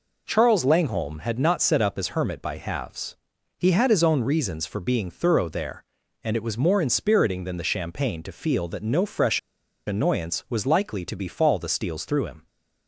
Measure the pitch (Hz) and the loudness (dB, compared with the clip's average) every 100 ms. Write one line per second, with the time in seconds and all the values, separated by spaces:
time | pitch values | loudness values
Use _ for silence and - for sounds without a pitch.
0 | _ _ - - 240 202 127 165 143 98 | _ _ -2 4 4 4 4 4 2 -2
1 | 76 78 113 113 151 175 - 147 104 101 | -4 -4 -4 0 0 0 0 2 2 0
2 | 92 165 120 76 80 73 - 82 64 - | -4 -2 -2 -2 -6 -6 -6 -6 -6 -10
3 | - - _ _ _ _ 180 175 254 190 | -12 -14 _ _ _ _ 2 2 4 4
4 | 160 151 117 160 113 80 - 104 90 123 | 4 4 2 0 -2 -6 -6 -4 0 0
5 | 92 - 175 151 85 85 73 - _ _ | -2 -2 2 2 2 -4 -6 -8 _ _
6 | _ _ 113 110 113 107 156 202 143 - | _ _ -2 -2 -2 0 2 2 0 0
7 | - 214 117 92 90 87 85 - 85 104 | 2 4 4 0 -4 -4 -4 -4 -6 -2
8 | 139 82 - - 160 117 85 90 107 143 | -2 -2 -8 -6 -2 0 -2 -4 0 0
9 | 202 - 123 - _ _ _ _ - 101 | 0 0 0 0 _ _ _ _ -4 0
10 | 156 120 82 - - 117 113 170 208 101 | 0 0 -2 -6 -4 -4 0 0 0 -6
11 | 87 95 92 - 160 98 82 - 95 80 | -6 -6 -6 0 2 2 -2 -4 -4 -4
12 | - 147 85 73 _ _ _ _ | -2 -2 -2 -8 _ _ _ _